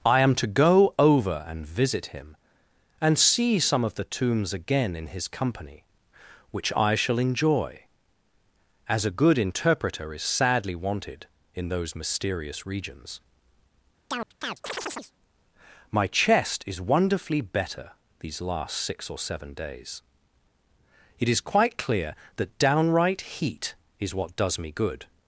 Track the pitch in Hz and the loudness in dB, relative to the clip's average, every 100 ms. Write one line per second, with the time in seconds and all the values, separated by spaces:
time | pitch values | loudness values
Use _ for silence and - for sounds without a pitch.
0 | 117 131 135 123 110 101 160 185 196 - | 6 6 4 2 0 4 6 8 6 6
1 | 151 147 95 78 78 80 73 85 131 101 | 6 6 2 -4 -6 -8 -6 0 0 0
2 | - 73 71 - _ _ _ _ _ _ | -6 -14 -16 -20 _ _ _ _ _ _
3 | 160 156 - - 240 208 - 135 113 - | 0 4 4 4 2 2 2 2 0 -2
4 | 98 - 123 117 98 95 82 139 113 82 | -8 -2 0 0 -2 -6 -2 0 0 -4
5 | 82 95 - - 127 - 73 73 _ _ | -8 -8 -10 -4 -4 -4 -14 -16 _ _
6 | _ _ - - _ 101 - - 107 107 | _ _ -20 -20 _ -6 -2 2 4 4
7 | - 120 127 123 156 143 69 65 _ _ | 2 0 0 2 2 2 0 -8 _ _
8 | _ _ _ _ _ _ _ _ - 107 | _ _ _ _ _ _ _ _ 0 2
9 | 107 90 160 143 95 - 170 156 92 - | 2 4 4 4 2 0 2 2 -2 -4
10 | 78 76 - - 127 127 95 85 95 101 | -10 -8 -6 0 2 2 -2 -4 -4 -4
11 | - 69 - _ _ - 87 90 85 85 | -6 -14 -20 _ _ -8 -4 -4 -4 -8
12 | 80 - 98 90 76 - 95 98 - 67 | -8 -4 -4 -4 -6 -10 -8 -8 -8 -16
13 | - - _ _ _ _ _ _ _ _ | -18 -18 _ _ _ _ _ _ _ _
14 | _ 254 220 _ 254 180 - 453 - - | _ -8 -8 _ -10 -10 -10 -8 -8 -10
15 | - _ _ _ _ _ - - _ 107 | -14 _ _ _ _ _ -20 -20 _ -2
16 | 98 - - 220 - - - 90 90 147 | 0 0 4 4 2 -8 -8 -8 2 2
17 | 190 196 - 151 110 101 - - 62 - | 4 0 -2 -4 -2 -4 -4 -10 -16 -20
18 | _ _ 82 - 90 87 73 - - - | _ _ -12 -8 -6 -4 -6 -6 -6 -8
19 | - 71 - 78 73 71 76 64 - - | -10 -10 -8 -8 -10 -10 -10 -10 -14 -16
20 | _ _ _ _ _ _ _ _ _ _ | _ _ _ _ _ _ _ _ _ _
21 | _ _ 120 117 - 202 240 - - 107 | _ _ 0 0 2 2 2 -2 -2 -2
22 | 78 - - - 98 _ 139 151 165 165 | -2 -10 -16 -8 -8 _ 2 4 4 4
23 | 175 190 - - 170 - - - _ _ | 2 -2 -10 -6 -6 -6 -12 -12 _ _
24 | 98 95 82 - 95 87 82 78 107 64 | -6 -4 -6 -2 -2 -2 -8 -4 -4 -4
25 | - _ | -16 _